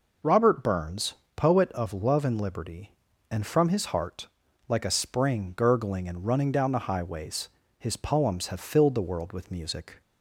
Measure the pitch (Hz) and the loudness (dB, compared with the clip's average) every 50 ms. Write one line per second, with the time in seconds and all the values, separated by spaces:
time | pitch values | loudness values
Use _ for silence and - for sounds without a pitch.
0 | _ _ _ _ - 151 175 220 226 220 180 - - 113 98 87 78 80 90 101 | _ _ _ _ 0 4 4 6 6 6 4 4 2 2 2 2 0 -4 -6 -6
1 | - - - _ _ _ _ - - 156 175 190 185 - - 123 117 98 104 95 | -6 -8 -8 _ _ _ _ 2 4 6 6 6 4 2 0 -4 -4 -4 -4 -2
2 | 98 123 143 151 143 131 117 107 104 98 92 90 85 82 82 85 107 - _ _ | 0 2 2 2 2 0 -2 0 -2 -4 -4 -6 -10 -10 -12 -14 -16 -18 _ _
3 | _ _ _ _ _ _ 113 107 104 - - 160 170 165 185 202 - - - 87 | _ _ _ _ _ _ -4 -4 -4 0 2 2 2 4 2 -2 -2 -2 -2 -2
4 | 80 90 _ - - _ _ _ _ _ _ _ _ - 117 110 - 95 - - | -2 -4 _ -16 -20 _ _ _ _ _ _ _ _ -2 -2 -2 0 -2 -2 -2
5 | - - - 123 135 139 127 110 98 90 90 - 117 120 127 120 113 101 95 92 | -4 -4 -2 0 0 2 0 -2 -4 -6 -2 2 4 4 4 4 2 -2 -4 -4
6 | 92 87 87 87 92 107 123 139 143 143 135 143 131 135 131 120 - - 95 92 | -4 -6 -6 -4 -2 0 0 0 0 0 0 0 0 0 -2 -2 -2 -2 -2 -2
7 | 87 87 87 78 78 - - - - - _ _ _ _ _ _ - 117 - - | -2 -4 -8 -10 -8 -8 -8 -10 -10 -10 _ _ _ _ _ _ -6 -6 -6 -6
8 | - - 139 151 147 110 92 90 - - - 92 - - - 151 151 147 127 120 | -4 -2 0 2 2 0 -2 -4 -6 -8 -10 -10 -10 2 4 6 6 6 4 0
9 | 92 85 92 85 82 - - 90 - - 92 87 80 78 - 85 - - - - | -2 -2 -4 -4 -6 -6 -8 -10 -8 -8 -10 -8 -8 -8 -10 -10 -12 -14 -20 -20
10 | _ _ _ _ | _ _ _ _